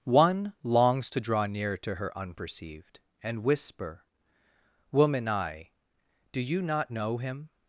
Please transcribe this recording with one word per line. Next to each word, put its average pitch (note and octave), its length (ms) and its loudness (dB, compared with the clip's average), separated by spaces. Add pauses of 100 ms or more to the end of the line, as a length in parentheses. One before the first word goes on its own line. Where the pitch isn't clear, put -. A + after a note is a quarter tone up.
One F3+ 500 4 (100)
longs B2 480 4
to C3+ 100 -2
draw G#2+ 260 0
near G2+ 300 -2
to G2 200 -6
her F#2+ 220 -6
unperceived, E2 840 -10 (200)
and A2 220 -6
whisper, A2+ 640 -2 (880)
Woman C3+ 340 4
I E2+ 440 -4 (600)
do C3 80 -4
you D3 220 -2
not D#3 280 -2
know A2+ 280 -2
him C3+ 320 -8 (200)